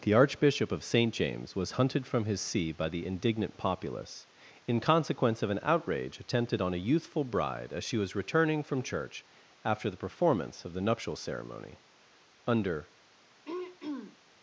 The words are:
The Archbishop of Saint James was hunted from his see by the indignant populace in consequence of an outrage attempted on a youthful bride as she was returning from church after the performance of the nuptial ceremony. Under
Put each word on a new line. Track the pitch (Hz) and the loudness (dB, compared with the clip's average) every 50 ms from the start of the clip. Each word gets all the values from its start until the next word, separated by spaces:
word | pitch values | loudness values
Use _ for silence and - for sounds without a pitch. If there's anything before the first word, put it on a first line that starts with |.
The | - 104 101 | 4 8 8
Archbishop | 117 139 139 - - 156 143 135 - 110 - | 8 8 6 4 4 4 4 4 2 0 0
of | 95 80 - | -2 -4 -2
Saint | - - 120 117 113 | 2 4 4 4 4
James | - - 80 71 58 58 60 - - | 2 0 -2 0 -2 -6 -8 -6 -4
was | 98 90 - | -4 -2 -2
hunted | - - 131 131 - 147 127 | 0 0 0 2 2 -2 -4
from | - - 120 107 | -2 -2 -2 0
his | 107 104 92 | 0 -2 -2
see | - - - 107 85 80 | -4 -2 -2 0 0 0
by | 78 - 82 | -2 -2 -4
the | 80 82 85 85 | -2 -2 -4 -4
indignant | 92 95 90 - 117 110 113 98 82 - | -4 -4 0 0 0 0 0 -2 -4 -4
populace | - - 98 92 - 87 73 60 53 55 - - - - _ - - - - - - - | -4 -2 -2 -2 -2 -4 -6 -6 -6 -8 -10 -14 -18 -18 _ -20 -20 -20 -20 -20 -12 -4
in | - 117 113 | -2 -2 0
consequence | - - 160 165 147 - 147 - 135 117 110 - | 4 4 4 4 4 0 0 2 2 2 2 2
of | 113 101 | 0 0
an | 101 98 | 0 0
outrage | - - 160 165 - 95 82 67 64 67 - - | 2 2 2 2 2 0 -2 -2 -2 -6 -8 -12
attempted | - - - 120 120 117 120 101 | -6 0 0 0 2 2 0 0
on | 98 92 90 | 0 0 0
a | 90 90 | 0 0
youthful | 110 147 170 - - - 160 143 | 2 0 0 0 -2 -4 -4 -2
bride | 123 104 92 76 67 62 60 60 60 69 | 0 0 0 0 0 -2 -6 -8 -6 -6
as | 85 - | -6 -4
she | - - | -2 0
was | 110 101 92 - | 0 -2 0 -2
returning | 101 92 - - 160 165 156 156 151 143 | -4 -4 0 2 2 4 4 2 -2 -2
from | - 147 131 | -2 -4 -4
church | 123 - 101 80 67 60 - - - - - - - - - _ - | -2 -2 -4 -4 -4 -6 -10 -16 -18 -18 -20 -20 -20 -20 -20 _ 0
after | 113 110 - - 107 | 0 0 0 0 -4
the | 90 | -4
performance | - - 90 - - 175 170 131 90 69 58 - - - | -4 -8 -8 -2 2 4 4 4 4 0 -4 -8 -12 -12
of | 90 82 | -8 -4
the | 92 | 0
nuptial | 95 110 117 - - - 76 | 2 2 0 0 0 -6 -6
ceremony. | - - - 69 60 58 58 57 55 52 50 - - - - - _ - - - - - _ - _ - | -6 -6 -6 -6 -6 -8 -10 -12 -12 -12 -14 -18 -20 -20 -20 -20 _ -20 -20 -20 -20 -20 _ -20 _ 0
Under | - 120 113 101 95 82 76 76 - - _ - _ - - - _ _ _ - 294 339 370 359 359 - - 294 302 285 247 208 175 - - _ _ _ _ | 2 2 2 2 0 -2 -4 -6 -12 -20 _ -20 _ -20 -20 -20 _ _ _ -12 -8 -8 -8 -8 -10 -12 -12 -10 -8 -8 -8 -10 -14 -18 -20 _ _ _ _